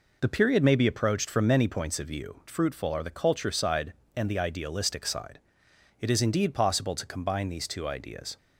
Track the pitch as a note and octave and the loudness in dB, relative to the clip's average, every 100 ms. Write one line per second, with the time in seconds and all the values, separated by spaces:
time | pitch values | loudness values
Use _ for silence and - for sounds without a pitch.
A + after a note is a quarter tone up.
0 | _ _ B2+ - A3+ B3 C#3 C3+ A#2+ - | _ _ -2 2 4 6 6 6 4 4
1 | A2 G#2 - - G#2+ C3+ A2+ - D#2+ - | 0 0 0 2 4 4 4 0 -4 -6
2 | D2 D2+ G1+ - - - D#3+ - E2 D#2 | -6 -6 -8 -14 -10 -2 -2 0 -4 -2
3 | E2 - E3 D#3+ G#2 - F#2+ D#2 D#2 - | -6 0 0 0 -2 -2 0 0 -2 -12
4 | _ - G#2 G2 F2 E2+ D2 F2 - - | _ -4 -2 0 -2 -4 -6 -2 -4 -4
5 | - - - - _ _ _ _ _ _ | -6 -6 -10 -18 _ _ _ _ _ _
6 | A2+ A#2 A#2 E3 G3 C3+ G#2 - G2+ E2+ | 0 2 2 2 0 2 2 2 -4 -6
7 | - F#2 F2+ G2 G2 E2+ - F#2 D2 C2+ | -6 -6 -2 -2 -2 -4 -8 -6 -6 -6
8 | A1+ A1 - - _ | -10 -12 -12 -14 _